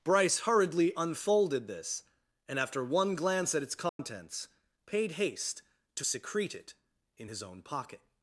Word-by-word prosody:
Bryce 185 Hz, +1 st, +6 dB
hurriedly 185 Hz, -6 st, +4 dB
unfolded 190 Hz, +5 st, +2 dB
this, -, -, -5 dB, 0.4 s
and 135 Hz, -2 st, -3 dB
after 130 Hz, 0 st, 0 dB
one 185 Hz, +9 st, +2 dB
glance 185 Hz, +1 st, +2 dB
at 155 Hz, -2 st, +1 dB
its 135 Hz, -, -4 dB
contents, 115 Hz, -, -6 dB, 0.4 s
paid 215 Hz, +1 st, -1 dB
haste 205 Hz, -, -2 dB, 0.3 s
to -, -, -2 dB
secrete 210 Hz, -4 st, -1 dB
it -, -, -14 dB, 0.4 s
in 110 Hz, -, -14 dB
his 110 Hz, -1 st, -8 dB
own 90 Hz, -2 st, -16 dB
pocket. -, -, -8 dB
175 Hz, 145 wpm, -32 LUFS, 135-195 Hz, 0.4 s, Bryce